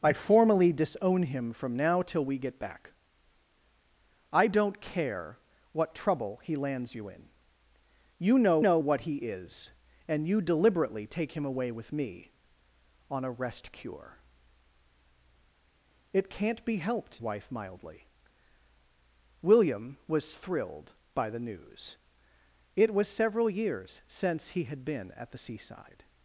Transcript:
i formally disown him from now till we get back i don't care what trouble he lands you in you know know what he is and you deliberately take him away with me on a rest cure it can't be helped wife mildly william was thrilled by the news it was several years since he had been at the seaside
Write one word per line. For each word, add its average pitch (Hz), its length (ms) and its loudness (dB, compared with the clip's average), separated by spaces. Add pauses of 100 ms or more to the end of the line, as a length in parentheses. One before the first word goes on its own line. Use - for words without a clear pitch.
i 151 100 4
formally 202 600 6
disown 185 500 2
him 123 300 -4
from 123 220 -4
now 165 260 2
till 165 240 0
we 135 140 -2
get 123 180 -6
back - 360 -12 (1400)
i 190 140 6
don't 208 340 0
care 107 560 -4 (360)
what 156 220 -2
trouble 117 480 0
he 160 120 -4
lands 135 400 -4
you 107 120 -10
in - 220 -18 (880)
you 226 220 4
know 185 200 6
know 170 200 6
what 143 240 2
he 147 160 -4
is 98 540 -8 (360)
and 151 200 -2
you 208 140 2
deliberately 160 680 2
take 165 260 -6
him 147 120 -4
away 127 260 -4
with 113 220 -10
me 107 380 -6 (800)
on 135 120 -6
a 131 80 -6
rest 120 400 -8
cure - 480 -14 (1900)
it 196 180 0
can't 220 360 -4
be 226 120 0
helped 185 460 -6
wife 107 300 -6
mildly 95 560 -12 (1400)
william 143 640 4
was 151 320 -2
thrilled 92 560 -6 (220)
by 113 140 -2
the 117 100 -6
news 92 560 -12 (800)
it 214 180 4
was 202 140 2
several 226 420 0
years 175 560 -6
since - 440 -4
he 175 140 -4
had 127 200 -10
been 123 280 -6
at 117 200 -14
the 127 60 -14
seaside - 680 -14 (220)